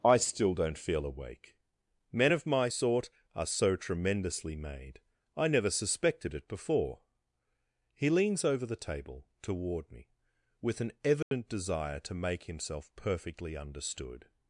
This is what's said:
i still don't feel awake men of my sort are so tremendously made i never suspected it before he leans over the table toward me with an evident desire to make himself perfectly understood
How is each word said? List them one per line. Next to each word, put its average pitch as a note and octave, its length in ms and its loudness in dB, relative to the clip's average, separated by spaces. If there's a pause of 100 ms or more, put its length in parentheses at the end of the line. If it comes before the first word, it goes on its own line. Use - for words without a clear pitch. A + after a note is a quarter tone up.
i B2 140 10
still G2 380 4
don't D#2+ 220 0
feel D#2 280 0
awake C2 520 -10 (540)
men C3 220 4
of E3 140 0
my C3 240 4
sort A#2+ 420 2 (260)
are E2 120 -2
so F#2+ 280 4
tremendously F2+ 800 -2
made C#2+ 460 -10 (340)
i D#3 120 2
never A#2 240 4
suspected - 640 -2
it - 140 -10
before F#2+ 540 -2 (920)
he C#3+ 160 0
leans F#3+ 340 2
over C3+ 220 2
the A2+ 100 -4
table C#2 520 -10 (140)
toward F2+ 480 -2
me A#1+ 180 -18 (520)
with A#2 200 -2
an A#2 120 -2 (120)
evident C#3+ 440 0
desire D#2+ 520 -2
to - 140 -10
make F2+ 300 -4
himself D#2 520 -10
perfectly E2+ 600 -6
understood C#2 720 -10 (220)